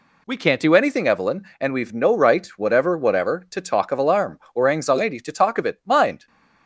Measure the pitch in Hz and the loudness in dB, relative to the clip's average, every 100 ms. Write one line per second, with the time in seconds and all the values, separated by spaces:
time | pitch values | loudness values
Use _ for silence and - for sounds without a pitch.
0 | _ _ - 254 165 127 156 170 285 262 | _ _ -12 -2 0 2 4 4 2 0
1 | 143 95 95 175 196 _ 139 131 107 113 | 0 0 -2 -4 -12 _ -4 -4 -6 -2
2 | 156 226 123 156 - - 104 117 160 170 | 0 4 4 2 -2 -6 0 2 2 0
3 | 123 95 90 170 _ 190 185 107 - 131 | 0 0 -2 -6 _ -12 -4 -2 -2 -2
4 | 143 202 143 76 _ 120 131 156 139 135 | 0 0 -2 -10 _ 0 0 0 -2 -2
5 | 220 127 - - 196 226 123 - 190 285 | -2 -6 -12 -2 0 0 -4 -8 -2 0
6 | 170 76 _ _ _ _ | 0 -2 _ _ _ _